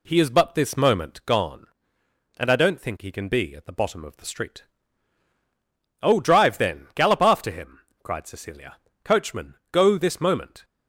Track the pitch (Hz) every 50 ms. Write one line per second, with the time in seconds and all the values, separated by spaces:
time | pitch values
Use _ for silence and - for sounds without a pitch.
0 | _ - 160 170 160 131 117 175 160 - _ 156 143 - - 135 135 139 113 90
1 | 78 76 _ - _ - 120 107 92 76 65 - - _ _ _ _ _ _ _
2 | _ _ _ _ _ _ _ - 127 123 127 123 156 190 175 - - 127 101 -
3 | - 98 - 101 98 95 120 127 98 73 67 78 _ - 82 - 107 98 - 87
4 | 78 76 - _ - - - - 117 - _ - _ _ _ _ _ _ _ _
5 | _ _ _ _ _ _ _ _ _ _ _ _ _ _ _ _ _ _ _ _
6 | - 160 233 196 127 - 165 196 208 139 107 - 120 92 76 71 - _ _ -
7 | 151 202 208 - 175 220 208 - - 110 80 85 82 - - _ _ _ _ _
8 | _ - 87 78 - - - - - - 76 71 69 69 - _ _ _ _ _
9 | _ - 214 208 - - - 101 76 69 - _ _ _ - 170 190 202 208 180
10 | 175 - - - 151 185 175 123 67 _ _ - _ _ _ _ _